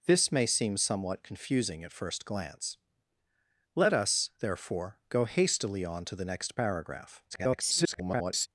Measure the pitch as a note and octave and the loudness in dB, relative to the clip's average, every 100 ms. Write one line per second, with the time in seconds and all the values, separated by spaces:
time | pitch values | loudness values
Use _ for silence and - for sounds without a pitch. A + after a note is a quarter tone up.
0 | - F3+ - C#3+ A#2 - A2+ G2 - G2+ | 6 6 6 4 4 2 2 2 2 0
1 | F#2 F#2+ - G2+ - C3 G2 D#2+ E2+ - | -2 -6 -8 -12 0 0 2 -4 -10 -8
2 | F2 - - G2+ D#2 - - - _ _ | -6 -6 -4 -6 -6 -8 -10 -10 _ _
3 | _ _ _ _ _ _ _ - G#3 D3 | _ _ _ _ _ _ _ 2 4 4
4 | G2+ - - _ A2 F2+ - F2+ F#2 - | 2 0 -2 _ -4 -4 -4 -6 -6 -12
5 | _ B2 A#2 - F#3 - A2 G2 F2 E2+ | _ 0 2 2 2 2 -2 -2 -4 -6
6 | F2 F#2+ F#2 F#2 - - A2 F2+ D2+ C#2 | -8 -6 -6 -4 -6 -2 0 -2 -6 -10
7 | - - _ - D#3 - - - - - | -12 -20 _ -2 0 2 0 2 2 0
8 | F2+ - F2+ - - | -2 0 0 -2 -2